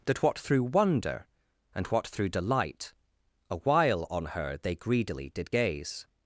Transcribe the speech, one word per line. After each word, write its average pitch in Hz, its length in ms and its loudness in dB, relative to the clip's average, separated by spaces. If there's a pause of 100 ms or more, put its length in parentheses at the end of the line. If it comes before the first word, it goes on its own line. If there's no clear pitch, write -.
That 135 160 0
what 156 160 4
through 135 260 2
wonder, 123 640 2 (460)
and 95 140 -2
what 113 200 0
through 98 220 -2
delight, 95 640 -2 (560)
A 92 80 -4
while 135 520 2
on 87 160 -2 (100)
her 73 220 -4
they 87 180 -4
greedily 92 540 -2
did - 220 -6
gaze. 92 580 -2 (180)